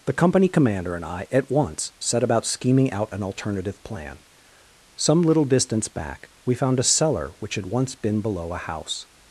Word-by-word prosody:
The - - 0
company 185 +3 +5
commander 100 - +1
and 85 0 -9
I 90 +4 -8
at 130 +1 +1
once 140 - -1
set 120 0 0
about 115 -3 +2
scheming 130 +1 +2
out 105 +1 -4
an 95 - -6
alternative 100 0 -6
plan. - - -12 0.8
Some 155 +3 +4
little 160 -2 +4
distance 125 -5 +1
back - - -11
we 125 - 0
found 130 +1 +1
a - - +2
cellar 155 +4 +3
which 110 - -9
had 105 -4 -5
once 130 +6 -2
been 110 -5 -2
below 95 -6 -5
a 90 - -6
house. - - -7
120 Hz, 185 wpm, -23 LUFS, 100-135 Hz, 0.8 s, company